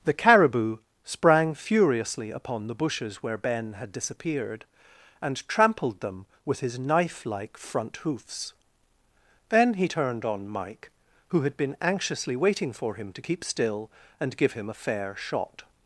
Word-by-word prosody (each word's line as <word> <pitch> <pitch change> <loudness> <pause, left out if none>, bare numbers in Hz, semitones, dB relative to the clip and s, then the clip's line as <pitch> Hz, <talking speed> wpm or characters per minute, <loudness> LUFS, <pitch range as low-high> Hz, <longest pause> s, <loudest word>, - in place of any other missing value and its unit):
"The 150 - +3
caribou 130 - +7 0.3
sprang 160 -1 +5
furiously 130 - +2
upon 115 -2 -7
the 120 +1 -7
bushes 115 -8 -3
where 110 0 -5
Ben 115 0 -3
had 100 0 -12
disappeared, 140 - -5 0.6
and 135 -3 -4
trampled 220 - +3
them 95 0 -8 0.2
with 140 -2 -2
his 125 -2 -4
knife 160 +6 +1
like 105 -1 -7
front - - -6
hoofs. - - -6 1.0
Then 235 +1 +6
he 185 -1 +2
turned 130 -9 -2
on 100 -3 -3
Mike, 100 -3 -9 0.4
who 175 -4 +3
had 145 - -2
been 140 -1 -2
anxiously 175 -7 -1
waiting 195 - +2
for 110 0 -5
him 105 -4 -11
to - - -13
keep 170 +1 -4
still 110 -1 -2 0.3
and 130 -3 -3
give 140 - +3
him 110 -2 -8
a 110 - -11
fair 100 -1 -4
shot. - - -5
125 Hz, 155 wpm, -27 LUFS, 110-160 Hz, 1.0 s, caribou